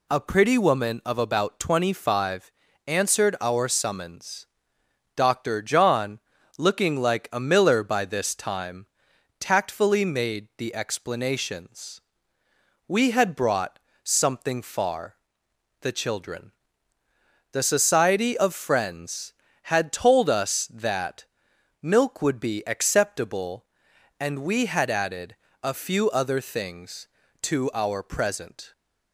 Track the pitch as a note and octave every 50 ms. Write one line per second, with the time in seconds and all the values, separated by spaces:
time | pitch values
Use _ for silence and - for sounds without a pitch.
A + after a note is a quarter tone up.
0 | _ _ D3 C#3+ - - - F#3+ G3+ A#3 B3+ B3 G3+ D#3+ C3+ C3+ A#2+ A#2 A2+ A#2
1 | _ A#2+ B2 A#2+ A#2 G#2+ A#2 G#2+ G#2 G2+ _ _ - - E3+ E3 F3+ F#3+ F#3+ -
2 | - A#2+ G#2 G2+ G2 F#2+ F#2+ F#2 - _ _ _ _ _ _ _ _ - D#3 F3+
3 | G3+ G3 - - G#3 G#3 G3 - A2 A#2 A#2+ A#2+ B2 B2+ - - - A2 G2+ F#2
4 | F2 E2+ E2+ - - - - - - _ _ _ _ _ _ _ _ _ _ _
5 | _ _ _ - C3 B2+ B2 - _ B2 A2+ G#2+ G#2+ G#2+ C#3 E3 F#3+ F#3+ C#3+ A2+
6 | G#2 G2+ G#2 - _ _ _ _ _ _ _ - D3+ F#3+ G3+ - G3+ E3 D3 C3+
7 | B2 A#2+ A#2 A2+ - - - A#2+ B2+ C#3 F3 G3+ G3 E3 B2+ A2 G#2 G2+ G#2+ G2+
8 | G2+ F2+ G#2+ G2+ - - - - - A2+ G2 F#2+ F#2 F2+ F2+ F#2 G2 _ _ _
9 | _ _ _ _ _ _ _ _ - - G3 F#3+ G3+ - - - G#3+ G3+ G3+ G#3
10 | G3+ F#3 D3 B2+ A#2+ A#2 A2 G#2 G#2 _ _ - A#2 A2+ - - G#2+ - - -
11 | _ B2 A#2+ A#2+ B2+ C3 C#3 B2 - - G2+ E2+ F2 - _ - - - - -
12 | _ _ _ _ _ _ _ _ _ _ _ _ _ _ _ _ _ - E3+ A3
13 | C4 B3+ G#3+ B3+ B3 F#3+ C#3+ - B2+ A2+ G2+ F#2+ F#2 - _ _ _ _ _ _
14 | _ - - - - C#3 C3 - _ C#3+ B2+ B2 A2+ - - - G2+ F2+ E2+ E2
15 | E2+ F#2 _ _ _ _ _ _ _ _ _ _ _ _ _ _ - C3 A#2+ -
16 | - B2 A2 G2 - - E2+ E2+ - - _ _ _ _ _ _ _ _ _ _
17 | _ _ _ _ _ _ _ _ _ _ - C3+ C3 - D3+ C#3 - - F3 D#3+
18 | E3 F3+ G3 G3 A#3 A#3+ A#3+ - G3 F#3+ E3+ - - - D3 B2 A2 F#2+ E2+ E2
19 | E2+ - - - - - _ _ _ _ _ _ _ - E3 E3 E3 D3+ - -
20 | - A#3+ C4 C4 A3 D3+ A#2 G#2 G2 - - - - - B2 A2 A2 A2+ G2+ F#2+
21 | F2+ - - - - _ _ _ _ _ _ _ _ _ _ _ - D#3 F#3+ A#3
22 | C#4 B3 _ - D3+ C#3+ C3+ A#2 C3+ A#2+ G#2+ G#2 - A#2 A2+ _ - - - G3+
23 | G3+ G3+ _ - A#2 F#2 G2 F#2+ F#2 F2 F#2 A2 _ _ _ _ _ _ _ _
24 | _ _ _ _ C#3 D3 C#3+ C3+ C#3 E3+ G#3+ B3 B3 F#3 D#3+ E3+ C3+ A#2+ A2+ G2+
25 | G2+ F#2 F#2+ F2+ F2 F#2 - _ _ _ _ _ - C3+ C3+ - - - F#3 G3
26 | A3 G#3 - C3 C3+ B2+ C3+ C3+ - - - A#2 G2+ F2+ F2 F2 F2 - - -
27 | - _ _ _ _ _ _ _ - - D#3+ C3+ B2+ C#3 - A2+ G#2+ G#2 G2+ G2
28 | - _ - - A#2 G#2 G2+ - E2+ - - - - - _ _ _ _ _ _
29 | _ _